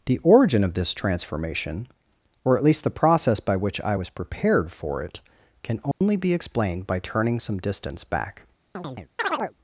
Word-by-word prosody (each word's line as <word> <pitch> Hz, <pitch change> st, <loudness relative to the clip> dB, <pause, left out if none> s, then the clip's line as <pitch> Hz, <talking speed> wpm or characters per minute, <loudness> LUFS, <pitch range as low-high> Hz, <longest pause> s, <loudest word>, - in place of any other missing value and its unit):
The 130 Hz, -3 st, 0 dB
origin 205 Hz, -, +7 dB
of 90 Hz, -3 st, -1 dB
this 85 Hz, -1 st, 0 dB
transformation, 80 Hz, -5 st, -4 dB, 0.6 s
or 130 Hz, 0 st, +4 dB
at -, -, -5 dB
least 155 Hz, +1 st, +5 dB
the -, -, 0 dB
process 155 Hz, -9 st, +4 dB
by 100 Hz, -, -1 dB
which 95 Hz, 0 st, -2 dB
I 105 Hz, 0 st, -1 dB
was 95 Hz, -2 st, -4 dB
prepared -, -, -1 dB
for -, -, -7 dB
it, -, -, -12 dB, 0.4 s
can 115 Hz, -2 st, -6 dB
only 190 Hz, +9 st, 0 dB
be 185 Hz, -2 st, 0 dB
explained 105 Hz, -, -2 dB
by 95 Hz, 0 st, -2 dB
turning 110 Hz, +5 st, -1 dB
some 110 Hz, -3 st, -1 dB
distance 100 Hz, +1 st, -5 dB
back. -, -, -6 dB
110 Hz, 160 wpm, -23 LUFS, 95-155 Hz, 0.6 s, origin